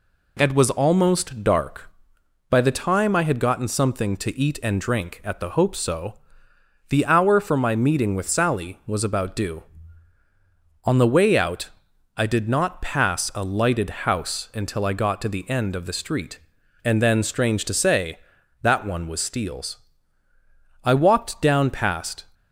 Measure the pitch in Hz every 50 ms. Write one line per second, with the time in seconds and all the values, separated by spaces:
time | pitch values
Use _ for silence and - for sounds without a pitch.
0 | _ _ _ _ _ _ _ - 143 139 135 139 135 120 - - 139 156 175 185
1 | 180 180 185 180 - - 131 113 101 107 95 82 69 - - - - - _ -
2 | - _ _ _ _ _ _ _ _ _ 131 127 123 135 131 - - 180 185 202
3 | 214 214 196 175 165 156 139 120 120 120 123 107 123 113 - - 139 131 123 -
4 | 113 101 98 - - 117 - - 139 147 147 - - 113 101 98 - - 123 110
5 | 90 85 - - - 104 95 - - 87 - 156 180 196 - - - - 85 80
6 | 82 110 - _ _ _ - - - _ _ _ _ _ _ _ _ _ 135 143
7 | 120 143 160 170 185 202 202 202 202 - 156 135 127 117 113 113 120 139 160 139
8 | 117 101 98 95 92 - - - 170 175 135 95 85 87 - _ _ - 107 104
9 | 110 101 104 101 92 90 - - 107 87 80 80 - _ - - - - - -
10 | _ _ _ _ _ _ _ _ _ _ _ _ _ _ _ _ _ 120 127 127
11 | 123 117 123 170 196 220 185 113 85 82 90 - - - - _ _ _ _ _
12 | _ _ _ - 113 110 120 117 107 110 123 143 170 - - - - - - 143
13 | 127 95 87 - - - - 104 98 92 98 104 113 123 123 113 101 92 - -
14 | - 117 98 85 80 - - - - - - 110 101 - - 110 101 98 101 95
15 | 110 104 95 - - 110 98 95 - - 131 127 110 98 90 90 87 92 90 -
16 | - - 160 123 80 - - - - _ _ _ _ _ _ _ _ 120 113 107
17 | 117 117 113 113 107 - - - 127 117 110 101 - - 98 - - 190 165 104
18 | 90 82 80 - - _ _ _ _ _ _ _ - 117 131 117 104 101 90 85
19 | 85 80 80 78 - - - 127 107 87 69 65 - - - _ _ _ _ _
20 | _ _ _ _ _ _ _ _ _ _ _ _ _ _ _ _ - 123 131 139
21 | 156 190 220 226 - - - - - 147 143 139 139 131 - - 113 101 85 82
22 | - - - - - - _ _ _ _